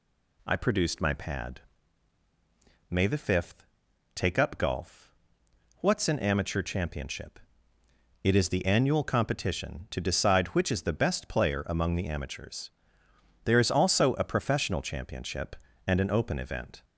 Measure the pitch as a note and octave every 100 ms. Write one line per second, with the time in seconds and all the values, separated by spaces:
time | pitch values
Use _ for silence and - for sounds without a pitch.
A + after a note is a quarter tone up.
0 | _ _ _ _ - F#2 - G2 E2+ -
1 | D#2 C#2+ - C#2 A#1+ C2 _ _ _ _
2 | _ _ _ _ _ _ _ _ _ F2+
3 | G2 C#3+ - F2+ - - _ _ _ _
4 | _ - F#2 E2+ C#3+ - D2 B1+ D#2+ -
5 | _ _ _ _ _ _ _ _ F#3+ G#3
6 | - D3+ G2+ G2+ G2 G2 F#2 G2+ E2+ E2
7 | C#2+ - - - - _ _ _ _ _
8 | _ _ G2 G2 F2+ F#2 F2+ G#2+ C3+ D3+
9 | - B2 G#2+ A2 G2 - D2 D2 - -
10 | F2 F2 G#2 F#2 F2+ F3 F3+ G#2+ - E2
11 | D#3 - - A2+ F2+ C#2+ D2+ E2+ E2+ E2+
12 | E2 D2+ C#2 - - - - _ _ _
13 | _ _ _ _ - A#2 A#2 C3+ F#3 -
14 | C#3+ - - G#2+ - C#3+ - E2 - C#2
15 | B1+ C2 B1+ C2+ C#2+ - - _ - F#2
16 | G2 A2 A#2+ D2 B1+ B1+ A#1+ - _